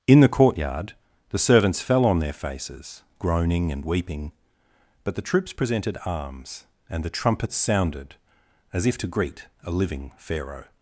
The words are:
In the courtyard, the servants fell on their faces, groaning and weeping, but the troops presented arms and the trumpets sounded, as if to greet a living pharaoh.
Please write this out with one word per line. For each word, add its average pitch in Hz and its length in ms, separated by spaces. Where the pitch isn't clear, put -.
In 139 120
the 135 100
courtyard, 87 640
the - 80
servants 101 420
fell 127 260
on 95 140
their 76 140
faces, 67 680
groaning 85 520
and 71 140
weeping, 80 460
but - 120
the - 60
troops 185 320
presented 113 540
arms 69 600
and 80 140
the 85 60
trumpets - 460
sounded, 80 600
as 92 140
if 120 120
to 95 100
greet 85 380
a 90 80
living 73 440
pharaoh. 69 520